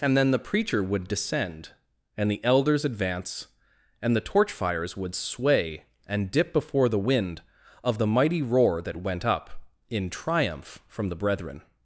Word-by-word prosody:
And 135 -1 +4
then 135 0 +5
the 130 - +3
preacher 210 - 0
would 95 -1 -2
descend, 90 -6 -3 0.5
and 105 0 +1
the 105 - -2
elders 135 +4 +4
advance, 95 -9 -3 0.5
and 120 +1 +2
the 110 - +2
torch 205 - +3
fires 90 - -3
would 95 -2 -6
sway 110 - +1 0.2
and 100 -2 -2
dip 165 - +2
before 140 -5 +2
the 110 -3 +1
wind 95 -8 0 0.4
of 120 -3 0
the 110 - +2
mighty 145 +10 +3
roar 120 -9 +3
that 85 - -7
went 90 0 -4
up - - 0 0.4
in 100 -6 -3
triumph 150 - -2
from 105 -4 -5
the 85 - -5
brethren. 100 +3 -3
110 Hz, 165 wpm, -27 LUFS, 95-135 Hz, 0.5 s, then